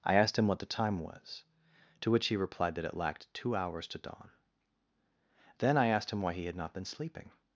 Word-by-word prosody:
I 95 Hz, -, +4 dB
asked 105 Hz, +1 st, +6 dB
him 110 Hz, -2 st, +6 dB
what 95 Hz, -, +2 dB
the -, -, -7 dB
time 105 Hz, -2 st, 0 dB
was, 80 Hz, -, -11 dB, 0.6 s
to 110 Hz, -, +2 dB
which 115 Hz, 0 st, +5 dB
he 110 Hz, -, +1 dB
replied 90 Hz, -3 st, -1 dB
that -, -, -4 dB
it -, -, -6 dB
lacked -, -, -4 dB
two 120 Hz, -1 st, -2 dB
hours 85 Hz, -4 st, -3 dB
to -, -, -8 dB
dawn. -, -, -14 dB, 1.3 s
Then 140 Hz, +4 st, +5 dB
I 135 Hz, -, +7 dB
asked 105 Hz, -2 st, +2 dB
him 105 Hz, -2 st, -2 dB
why 90 Hz, -2 st, 0 dB
he 90 Hz, 0 st, -6 dB
had 85 Hz, 0 st, -5 dB
not 80 Hz, -3 st, -7 dB
been 95 Hz, 0 st, -8 dB
sleeping. 155 Hz, -, -9 dB
100 Hz, 225 wpm, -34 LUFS, 90-115 Hz, 1.3 s, I